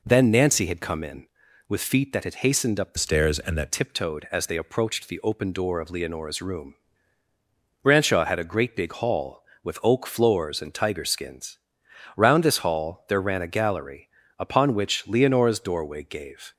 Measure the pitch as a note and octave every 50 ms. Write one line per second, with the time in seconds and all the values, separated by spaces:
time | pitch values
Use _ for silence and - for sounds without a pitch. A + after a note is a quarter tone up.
0 | _ - B2 B2+ C3 A#2 G#2+ C3+ C#3 D3 - - G2+ E2 F2 E2 - - E2+ D#2+
1 | D#2+ D2 C#2 C#2 - _ _ _ _ _ _ _ _ _ G#2 - - - - C3+
2 | C#3 C3+ - G#2 - F2+ - - - C3 C#3 - - A#2+ G#2 G2+ F#2+ - _ -
3 | - - - D#2 D#2 D#2 D2+ - - - E2+ D#2 D2 - - - - _ _ -
4 | G2 E2 D#2 D2+ - - F#2 F2 - - E2+ E2 D#2+ _ - - A2+ G#2+ - -
5 | - - F2 - - G#2+ G#2+ - G#2+ F#2+ F2 F#2+ F#2 F#2 F2 E2+ D#2+ D#2+ F2 F2
6 | E2+ D#2+ E2 D#2+ D#2+ D2+ D2 - F2 F#2 F#2 E2 D2 C#2 - _ _ _ _ _
7 | _ _ _ _ _ _ _ _ _ _ _ _ _ _ _ _ _ C#3 C#3+ D#3
8 | D3 - A#2 F2 D#2+ - F#2 E2+ E2+ E2 F#2 A2 B2 A#2+ _ - F2 E2 - -
9 | A#2 - E2+ D#2 C#2 C2 - - _ _ _ _ _ E2+ - - - A2 B2+ B2
10 | - - - - A#2 A#2 G#2+ F2+ D#2+ D2 D2+ - D#2 D2+ - - A2 G#2+ G2+ E2
11 | C#2 - - - C#2 C2+ C2+ C2 - - - _ _ _ _ _ _ _ - -
12 | - - - - G#2+ A#2+ D3 E3+ E3 D3+ - - - F2+ D#2+ D#2+ D#2 D#2+ E2+ _
13 | _ - G#2 G2 F#2+ G2+ F#2+ F#2 F2 E2+ - G#2+ A2 G#2+ G2 E2 C#2 C#2 C#2 -
14 | _ _ _ _ _ _ _ _ G2 _ - C3+ C#3 C#3+ A#2 G2+ G2+ - - -
15 | - G2+ G2+ A#2+ C#3 C#3 C3 B2+ A#2+ A#2 A2 - _ G2+ F2 E2+ D#2 D2 D2 D2+
16 | C#2+ _ - D#2 C#2+ C#2 C2+ - - - _